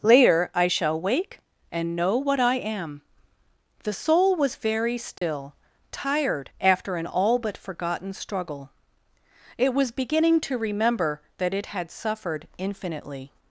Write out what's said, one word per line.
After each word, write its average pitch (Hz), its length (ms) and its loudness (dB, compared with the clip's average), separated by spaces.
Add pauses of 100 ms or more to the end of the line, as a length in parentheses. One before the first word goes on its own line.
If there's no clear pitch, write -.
Later 208 520 6
I 180 120 4
shall 160 320 0
wake 214 420 -4 (300)
and 170 240 -4
know 180 220 0
what 277 220 0
I 247 160 2
am." 185 480 -6 (800)
The 208 100 -2
soul 359 420 4
was 285 200 0
very 226 420 -2
still, 147 560 -6 (380)
tired 269 580 -2 (100)
after 190 360 2
an 165 100 -4
all 208 320 2
but 214 180 -4
forgotten 175 580 -6
struggle. 156 580 -8 (880)
It 247 160 2
was 262 160 2
beginning 311 500 2
to 269 160 -4
remember 208 640 0 (160)
that 180 160 0
it 196 140 -4
had 175 240 -6
suffered 180 560 -6 (100)
infinitely. 156 760 -8 (160)